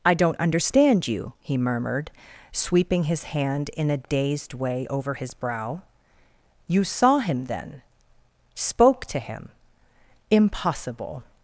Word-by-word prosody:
"I 175 - +7
don't 170 -1 +2
understand 175 - +4
you," 110 +1 -5
he 140 -5 -3
murmured, 125 +3 -2 0.4
sweeping 180 -1 +1
his 160 0 -2
hand 145 -1 -3
in 155 -2 0
a 145 - +1
dazed 140 +2 -3
way 125 0 -4
over 140 0 -3
his 130 -2 -9
brow. 120 +7 -6 0.9
"You 190 +3 +3
saw 250 +9 +4
him 135 - -2
then? 120 - -9 0.7
Spoke 255 +2 +4
to - - -4
him? - - -12 0.8
Impossible!" 175 - 0
145 Hz, 125 wpm, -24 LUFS, 130-180 Hz, 0.9 s, I